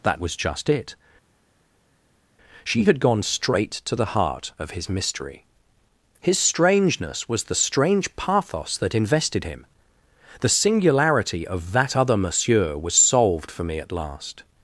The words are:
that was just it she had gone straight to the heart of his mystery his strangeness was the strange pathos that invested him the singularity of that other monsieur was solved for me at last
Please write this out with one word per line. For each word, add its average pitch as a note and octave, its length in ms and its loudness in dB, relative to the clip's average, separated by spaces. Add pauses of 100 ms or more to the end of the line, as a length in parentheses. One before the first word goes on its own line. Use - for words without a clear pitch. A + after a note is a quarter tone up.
that F2 160 -2
was E2+ 160 -6
just - 320 -6
it D3 280 -2 (1700)
she A#2 220 0
had F#3 140 4
gone A#2+ 220 4
straight - 520 -2 (120)
to - 100 -4
the A2+ 220 -2
heart D2+ 420 -2
of D#2+ 120 -10
his F2 180 -10
mystery C#2+ 560 -6 (800)
his - 160 0
strangeness F3 920 2
was A#2 160 -2
the - 120 -6
strange F3+ 600 0
pathos - 600 -4
that F#2+ 160 -2
invested A2 500 0
him D2 220 -12 (760)
the B2 80 0
singularity D3 1000 2
of F2+ 280 -6
that C3 200 2
other B2+ 220 4
monsieur F#2 600 2
was E2+ 180 -4
solved G2 560 4
for - 120 -6
me D#2+ 160 -4
at C#2+ 120 -12
last D2+ 520 -10 (200)